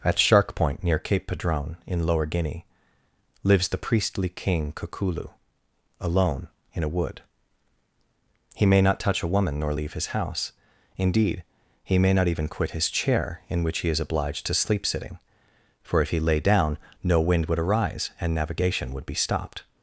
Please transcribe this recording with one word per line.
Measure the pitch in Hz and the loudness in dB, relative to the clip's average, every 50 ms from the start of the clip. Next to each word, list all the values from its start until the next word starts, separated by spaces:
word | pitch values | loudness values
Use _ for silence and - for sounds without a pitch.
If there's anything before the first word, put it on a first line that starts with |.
| - | 0
At | 85 85 | 0 0
Shark | - - - 113 101 101 - - | 2 4 6 6 6 6 2 -2
Point | - 90 73 - - - | 0 0 0 0 -2 0
near | 87 80 | 0 0
Cape | 78 - - 101 92 - | 0 0 -2 -2 -2 -2
Padron, | - 90 80 - 87 80 73 71 76 80 - _ | -6 -8 -4 -2 -2 -2 -2 -2 -6 -10 -12 _
in | - 90 85 82 | -4 -2 -2 0
Lower | 82 85 78 78 | 0 0 0 0
Guinea, | 76 82 87 82 76 76 80 - _ _ _ _ _ _ _ _ _ _ _ _ _ _ _ - | -2 -2 -2 -2 -4 -6 -8 -14 _ _ _ _ _ _ _ _ _ _ _ _ _ _ _ 4
lives | 98 101 90 90 | 4 4 4 4
the | - - | -2 -4
priestly | 87 - - 117 107 - - - - 92 90 | -6 -2 0 0 0 0 -2 -4 -2 -4 -4
king | _ - - 101 90 80 76 73 - | _ -4 -2 0 0 0 0 -4 -6
Kukulu, | - - - - - 101 95 85 78 - - - _ _ _ _ _ _ _ _ _ _ _ _ _ | -8 -10 -10 -6 -4 -2 -2 -2 -4 -8 -10 -14 _ _ _ _ _ _ _ _ _ _ _ _ _
alone | 95 85 85 95 95 85 69 65 - - _ _ _ _ _ | -4 0 2 4 2 2 0 -4 -8 -12 _ _ _ _ _
in | 90 | -4
a | 80 76 | -4 -2
wood. | 80 87 82 - - - - _ _ _ _ _ _ _ _ _ _ _ _ _ _ _ _ _ _ _ _ _ _ _ _ _ - | -2 -2 -2 -4 -6 -12 -20 _ _ _ _ _ _ _ _ _ _ _ _ _ _ _ _ _ _ _ _ _ _ _ _ _ -2
He | - 107 | 2 4
may | 98 98 98 | 6 6 6
not | 98 95 98 - | 6 4 2 0
touch | - 101 95 - | 0 -2 -2 0
a | - 85 92 | -2 0 0
woman | 101 101 82 71 73 | 0 0 0 -2 -2
nor | 76 76 76 | -2 -2 -2
leave | 76 76 78 - | -2 -4 -6 -6
his | - - | -8 -8
house; | - - 110 90 82 87 - - - _ _ _ _ _ _ _ _ _ | -4 -4 -4 -4 -4 -6 -8 -10 -10 _ _ _ _ _ _ _ _ _
indeed | - 92 92 90 110 110 92 - 87 - _ _ _ _ _ _ _ _ | 0 0 2 4 4 2 2 0 -4 -8 _ _ _ _ _ _ _ _
he | - 95 90 | 2 4 4
may | 92 95 95 | 6 6 4
not | 95 92 90 | 4 4 2
even | 82 82 80 | 2 0 -2
quit | 76 - - 82 78 | -4 -2 -4 -4 -4
his | - 82 - - | -2 -4 -4 -4
chair, | - - - 135 127 98 - - 87 - _ _ | -4 -2 0 0 0 0 0 -4 -8 -12 _ _
in | 90 87 85 | -2 0 0
which | 80 78 - | 0 -2 -2
he | - 82 | -2 -2
is | 80 80 | 0 -2
obliged | 78 - 80 78 71 71 71 - - | -2 -2 -2 -2 -2 -2 -6 -6 -6
to | - - | -4 -2
sleep | - - - 107 104 - | -2 0 0 -2 -2 -2
sitting, | - - - - - - - _ _ _ _ _ _ _ _ _ _ _ _ _ | -4 -6 -6 -8 -10 -12 -16 _ _ _ _ _ _ _ _ _ _ _ _ _
for | - - 80 | 0 2 2
if | 73 - | 2 2
he | - 80 | 0 0
lay | 80 82 78 78 | 2 2 2 2
down | 73 95 104 98 80 78 76 - - - - _ - | 2 2 4 4 2 0 -2 -4 -8 -20 -20 _ 0
no | 90 87 82 | 2 2 2
wind | 80 87 87 82 80 | 4 4 2 2 2
would | 80 82 80 | 0 0 -2
arise | 82 90 104 113 107 80 - - - - - - | 0 0 0 0 -2 -4 -4 -8 -8 -10 -8 -6
and | 85 85 82 | -4 -2 -2
navigation | 80 78 76 80 - 90 92 90 - - 64 65 | -2 -2 -4 -2 -2 0 0 0 -2 -6 -6 -8
would | 69 - | -8 -8
be | - 85 | -6 -4
stopped. | - - - 104 87 87 - - - - _ _ _ | -4 -2 -2 -2 -4 -4 -8 -14 -16 -16 _ _ _